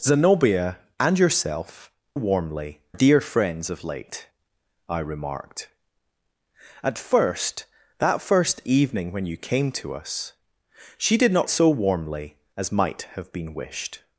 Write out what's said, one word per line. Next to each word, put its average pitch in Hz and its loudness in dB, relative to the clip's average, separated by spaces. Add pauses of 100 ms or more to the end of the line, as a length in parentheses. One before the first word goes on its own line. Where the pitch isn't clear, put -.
"Zenobia 143 4 (200)
and 170 2
yourself - -2 (220)
warmly 82 -2 (100)
dear 143 6
friends 85 -2
of 87 -10
late," 73 -10 (600)
I 85 -4
remarked. 73 -8 (1120)
"At 131 -2
first, - 0 (340)
that 175 0
first - 2
evening 123 0
when 98 -4
you 82 -6
came 135 -2
to - -10
us, - -10 (640)
she - 0
did 233 4
not 180 2
so 165 4
warmly 82 0 (200)
as 95 -6
might 95 0 (140)
have - -10
been 80 -8
wished." - -10 (200)